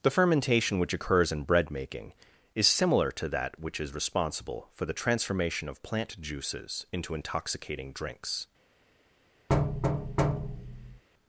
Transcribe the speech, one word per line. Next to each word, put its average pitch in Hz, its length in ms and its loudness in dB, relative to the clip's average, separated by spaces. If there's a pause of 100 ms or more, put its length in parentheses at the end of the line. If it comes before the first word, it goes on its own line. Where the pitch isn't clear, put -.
The 139 80 6
fermentation 131 680 4
which 87 160 2
occurs 87 360 4
in 76 120 -2
bread 85 260 4
making 65 440 -8 (420)
is 110 120 4
similar 113 440 4
to 80 180 -4
that 65 300 -4
which 80 200 -8
is 71 140 -4
responsible 76 800 -2
for - 120 -4
the - 80 -4
transformation 92 760 -2
of - 140 -12
plant - 400 -6
juices - 720 -8
into 87 220 -4
intoxicating 73 800 -6
drinks. - 560 -8 (2750)